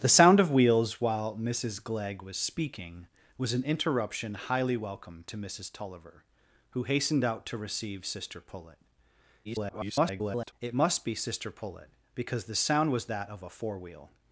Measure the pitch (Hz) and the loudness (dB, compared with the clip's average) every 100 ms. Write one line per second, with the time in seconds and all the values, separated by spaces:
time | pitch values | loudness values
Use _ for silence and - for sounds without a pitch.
0 | 131 - 170 202 175 135 120 113 110 - | 6 10 10 10 8 8 8 6 2 0
1 | 117 110 110 107 113 120 117 95 - 110 | -2 0 -4 -4 -4 -2 -6 -8 -6 -4
2 | 101 98 95 - - - 151 - 87 85 | -4 -8 -10 -6 -6 -4 -6 -6 -12 -14
3 | 85 _ _ - 123 123 131 156 165 127 | -18 _ _ -6 -2 0 0 0 0 0
4 | 107 - 110 101 - 127 127 120 104 98 | -2 -6 -8 -8 -2 0 0 -2 -4 -8
5 | - 85 82 107 98 - 95 - 101 90 | -12 -16 -12 -10 -8 -10 -12 -10 -10 -10
6 | 82 85 _ _ _ _ _ 127 123 139 | -18 -20 _ _ _ _ _ -6 0 0
7 | - 147 127 110 - 113 104 - 110 98 | 2 2 2 0 -6 -8 -6 -6 -6 -6
8 | - 101 - 87 - 95 82 78 _ _ | -8 -8 -10 -12 -12 -14 -14 -20 _ _
9 | _ _ _ _ 107 113 101 107 104 139 | _ _ _ _ -6 -4 -4 -6 -4 0
10 | - 95 104 98 113 _ 120 123 165 - | 0 0 -4 -4 -6 _ -4 2 2 2
11 | - 107 - - 107 - 104 85 76 _ | -4 -4 -6 -6 -8 -8 -10 -10 -18 _
12 | _ - 120 120 107 104 - 151 156 123 | _ -8 -4 -6 -4 -4 0 2 2 0
13 | - 107 101 104 90 - 113 98 90 78 | -2 -6 -6 -10 -14 -8 -8 -8 -12 -16
14 | 73 _ _ | -20 _ _